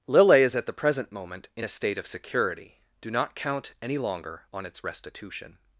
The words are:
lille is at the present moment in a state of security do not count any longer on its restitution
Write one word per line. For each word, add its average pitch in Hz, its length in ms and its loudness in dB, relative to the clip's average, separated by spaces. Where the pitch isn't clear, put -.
lille 180 240 8
is 135 240 8
at 120 100 0
the 104 80 -6
present 139 380 -2
moment 92 440 -12
in 110 100 -6
a 107 60 -6
state 101 300 -4
of 90 80 -12
security 98 720 -6
do 113 100 -10
not 120 240 -2
count 139 380 -6
any 131 140 -4
longer 90 560 -6
on 95 140 -10
its - 180 -14
restitution - 760 -12